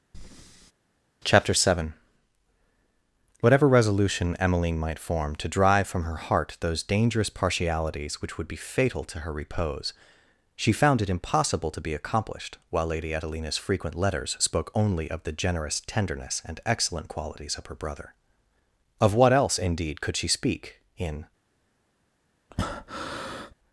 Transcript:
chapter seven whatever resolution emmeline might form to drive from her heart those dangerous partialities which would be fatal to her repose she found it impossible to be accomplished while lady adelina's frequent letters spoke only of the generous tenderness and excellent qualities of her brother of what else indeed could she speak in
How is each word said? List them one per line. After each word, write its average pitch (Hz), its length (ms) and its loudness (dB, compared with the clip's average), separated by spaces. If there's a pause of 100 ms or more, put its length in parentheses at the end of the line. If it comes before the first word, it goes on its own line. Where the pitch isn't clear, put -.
(1200)
chapter 101 300 4
seven 85 380 2 (1500)
whatever 139 300 8
resolution 101 720 4
emmeline 87 360 4
might 80 220 -4
form 76 380 -2
to - 100 -6
drive 98 400 4
from 90 160 -2
her 82 140 -4
heart - 420 -2
those 82 240 -2
dangerous 110 460 2
partialities 82 920 -2
which - 160 -8
would 80 120 -8
be 104 80 -10
fatal - 480 -2
to - 140 -12
her 80 140 -6
repose 73 600 -4 (640)
she - 160 2
found 143 280 4
it 95 80 0
impossible 90 600 0
to - 100 -10
be 78 140 -4
accomplished - 600 -6 (140)
while 82 160 0
lady 80 280 -4
adelina's 78 420 -4
frequent 87 380 -2
letters 85 460 -2
spoke - 340 -2
only 95 340 2
of 80 140 -6
the 80 80 -6
generous 80 560 -2
tenderness 73 580 -4
and 80 200 -10
excellent 85 420 -2
qualities 76 480 -10
of - 120 -14
her - 80 -12
brother - 400 -10 (840)
of 104 160 4
what 123 180 8
else 127 260 2
indeed 85 420 -2
could - 160 -4
she - 100 -4
speak - 540 -4 (160)
in 78 300 -8 (2500)